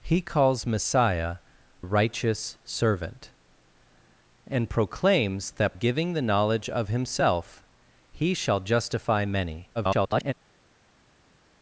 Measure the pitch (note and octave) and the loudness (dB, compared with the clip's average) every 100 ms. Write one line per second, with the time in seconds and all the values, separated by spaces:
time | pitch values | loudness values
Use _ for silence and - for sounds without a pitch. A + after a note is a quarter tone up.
0 | - E3+ - D#3 C3+ B2 A#2+ G#2+ - C3+ | 2 0 0 2 4 2 -2 -2 0 2
1 | A2+ F2 E2 E2+ _ _ _ _ F2+ G#2 | 2 2 -2 -6 _ _ _ _ 0 2
2 | A2+ - A#2 G#2+ - - - - A#2 F#2+ | 2 0 -2 -2 -6 -14 -12 0 2 2
3 | E2+ - - _ _ _ _ _ _ _ | -4 -10 -20 _ _ _ _ _ _ _
4 | _ _ _ _ - C3 A#2 - G#2 - | _ _ _ _ -4 -2 0 0 -2 0
5 | F#3+ F3+ G#2 G2 - - G#2 - A#2 B2+ | 2 2 0 -2 -8 -2 -2 0 -2 0
6 | F3 E3 A#2+ G2+ G#2+ A2+ - A#2 G2+ A#2 | -2 -2 0 2 2 0 -2 -4 -2 -2
7 | B2+ - D3 F2 - - _ _ _ _ | -2 0 2 2 -4 -20 _ _ _ _
8 | _ - E3 F#3 - G2+ F#2 A#2 - A#2 | _ -4 -2 0 0 -2 2 0 0 -4
9 | - G#2 G2+ G2 F2 D#2 F2+ A#2 F#2+ G#2+ | 0 0 0 0 -2 -6 -8 -2 0 0
10 | G2 - C#3 - _ _ _ _ _ _ | 2 0 -2 -6 _ _ _ _ _ _
11 | _ _ _ _ _ _ | _ _ _ _ _ _